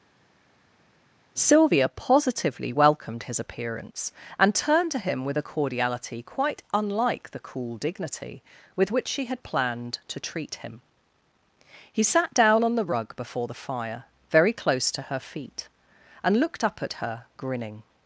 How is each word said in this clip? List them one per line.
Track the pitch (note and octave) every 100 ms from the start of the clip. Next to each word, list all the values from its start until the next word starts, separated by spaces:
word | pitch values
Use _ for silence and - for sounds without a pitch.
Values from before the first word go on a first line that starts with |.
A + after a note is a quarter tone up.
| _ _ _ _ _ _ _ _ _ _ _ _ _ -
Sylvia | - D4+ D#4+ D3+ C3
positively | - - C4+ C#4+ - D3+ - B2
welcomed | A#2+ D3 D3+ - A#2
his | - A#2+
appearance | - - A#2 A2+ - - - - - -
and | F#3+
turned | - - D#4 E4+
to | C4
him | F#3 B2+
with | C3 C#3+
a |
cordiality | - - C#3 A#2+ B2 B2 - A#2+
quite | - - D4 - _
unlike | G#3 G#3 G3+ A#3+ D#3+ -
the | C3
cool | - C3 A#2+ A#2
dignity | D3+ F#3+ E3 - A#2+ B2 _ - -
with | - F#3+
which | A#3+ -
she | -
had | A#3+ B3
planned | - D3 B2+ A#2+ A#2+ - -
to | C3+
treat | - E3 D3
him. | - A2+ A2+ _ _ _ _ _ _ _ _ _ - -
He | -
sat | G#3+ A3 F4
down | - A3 A3
on | A#3
the | A#3
rug | E3+ A#2 A2+
before | - A#2+ B2+ A#2+
the |
fire, | B2 - B2+ A2+ A#2 - _ _
very | D#3+ F#3
close | A3+ - C3 -
to | -
her | C3+ C3+
feet, | - D#3+ C3 - - _ _ _ - -
and | F3+ G#3+
looked | E4 - A3
up | -
at | -
her, | - A#2 A2+ - -
grinning. | C3 B2+ A2 G#2+ - _